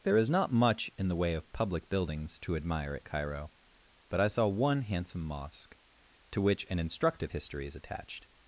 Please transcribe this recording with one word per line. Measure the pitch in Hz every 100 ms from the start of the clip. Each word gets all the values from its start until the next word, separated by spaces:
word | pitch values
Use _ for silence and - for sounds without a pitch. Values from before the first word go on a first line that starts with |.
There | 202 196
is | 113
not | 180 -
much | 117 120 110 - -
in | 95
the |
way | 85 85
of | 82 -
public | - 107 85 -
buildings | 95 82 76 78 -
to | -
admire | 80 82 80 71
at | 69
Cairo, | - 76 73 71 73 - - - - - -
but | 92
I | 104
saw | 120 107
one | 98 139 143
handsome | 107 90 87 87
mosque, | 80 71 71 - - - - - - - -
to | -
which | 98 98 -
an | 90
instructive | 82 - 160 - 73
history | 76 - 73 69
is |
attached. | 73 - - - - - -